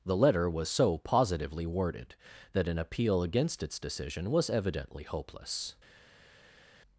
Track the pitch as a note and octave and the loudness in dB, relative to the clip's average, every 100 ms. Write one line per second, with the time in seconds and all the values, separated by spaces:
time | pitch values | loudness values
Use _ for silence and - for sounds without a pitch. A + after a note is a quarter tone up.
0 | F#2 F#2 C#3 F#2 F2 E2 D#2+ - A#2+ E2 | 0 4 4 4 0 0 -2 2 4 2
1 | - B2 A#2 E2+ C#2+ D#2 E2+ F2 F2+ C#2+ | 2 2 4 0 -2 -4 -2 0 -2 -4
2 | B1 - - - - G2 F2 E2 E2 - | -14 -20 -20 -20 -4 0 0 -2 -4 0
3 | A#2 F#2 F2 A#2 D#3+ - D#2 - - - | 2 2 2 0 0 -2 -6 -6 -8 -6
4 | C#2 E2 F2+ D#3+ - A2 G2 D#2 C2+ C#2+ | -6 -6 -2 0 2 0 0 -2 -6 -12
5 | - D#2+ - - - - - - - - | -6 -8 -8 -14 -10 -8 -10 -14 -20 -20
6 | - - - - - - - - - | -20 -20 -20 -20 -20 -20 -20 -20 -20